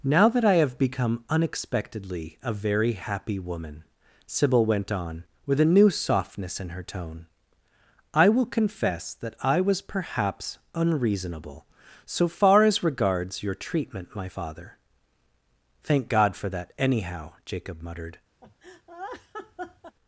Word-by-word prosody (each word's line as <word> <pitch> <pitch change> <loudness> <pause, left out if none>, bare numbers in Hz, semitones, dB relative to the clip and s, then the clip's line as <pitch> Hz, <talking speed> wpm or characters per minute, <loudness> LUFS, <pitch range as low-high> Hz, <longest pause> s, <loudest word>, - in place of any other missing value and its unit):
"Now 160 +11 +6
that 245 0 0
I 205 -4 +6
have 145 -7 +2
become 125 -3 0
unexpectedly 95 - -3
a 120 -4 -3
very 105 +2 0
happy 100 0 -5
woman," 80 -4 -9 0.4
Sybil 125 -5 +3
went 105 -2 -1
on, 85 -4 -5 0.2
with 140 0 +1
a 155 - +6
new 200 +5 +8
softness 95 - -2
in 95 -2 -8
her 90 +2 -9
tone, 80 -3 -10 0.8
"I - - +7
will 235 +3 +4
confess 210 - -2
that 115 -1 -9
I 135 +7 +3
was 195 0 +1
perhaps 160 - -4 0.2
unreasonable 100 - -2 0.4
so 175 - +1
far 195 +4 +6
as 215 -3 +3
regards 95 - -1
your 100 -2 -3
treatment 110 - -6
my 95 -3 -6
father." 85 -2 -10 1.1
"Thank 140 -5 +1
God 105 -4 +3
for 100 - -5
that, 90 -2 -8
anyhow!" 95 - -2
Jacob 80 - -9
muttered. 85 0 -11
110 Hz, 130 wpm, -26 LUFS, -, 1.1 s, new